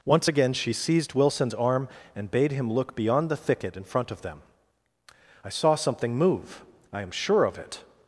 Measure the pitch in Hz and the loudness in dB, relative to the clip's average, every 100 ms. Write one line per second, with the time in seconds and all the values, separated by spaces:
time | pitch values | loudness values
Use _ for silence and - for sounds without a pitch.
0 | - 160 - 143 127 127 - 113 - 165 | 4 4 4 4 2 2 -2 -2 2 0
1 | 151 131 143 - 127 113 120 127 135 - | 2 2 2 2 -2 0 0 0 -4 -14
2 | - 101 101 120 147 139 120 117 127 - | -16 -12 -4 0 0 0 -2 -2 -2 -2
3 | 110 135 160 151 - 127 98 92 95 127 | 0 2 0 -2 0 -2 -2 -10 -4 -4
4 | 120 101 90 73 _ _ _ _ _ _ | -2 -8 -12 -14 _ _ _ _ _ _
5 | - _ _ - 98 - 160 151 - 117 | -20 _ _ -18 -12 2 2 4 0 -2
6 | 120 120 180 113 - - - _ _ 101 | -4 2 2 0 -6 -18 -20 _ _ -10
7 | 95 - - 202 113 - - - - _ | -8 -8 0 2 2 -2 -14 -16 -18 _